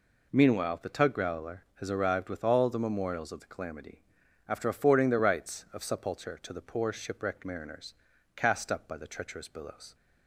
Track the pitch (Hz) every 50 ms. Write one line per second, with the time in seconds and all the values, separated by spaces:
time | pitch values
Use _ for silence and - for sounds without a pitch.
0 | _ _ _ _ _ _ - 127 143 135 117 98 87 85 87 - - 95 - -
1 | 147 143 - 107 95 87 82 80 78 82 87 92 _ _ _ - 98 95 101 98
2 | 98 92 92 95 92 - 98 - - 113 120 127 127 123 117 117 113 110 107 101
3 | 95 90 87 82 80 - 82 73 - _ - - 92 85 78 76 71 - - _
4 | _ _ _ _ _ _ _ _ _ - 107 - - 117 107 - - 147 139 131
5 | 135 131 120 113 110 104 92 78 - - - - - _ - 95 - - 110 -
6 | - 101 87 - - 92 85 - - - 90 87 - - - 120 113 110 104 -
7 | - - - - - 101 - - - 92 90 85 78 73 76 - - - - _
8 | _ _ _ _ _ _ _ - - 117 107 - - - 101 82 - - 82 76
9 | 78 - - - - - - 85 78 - _ 80 76 76 - - - - - _
10 | _ _ _ _ _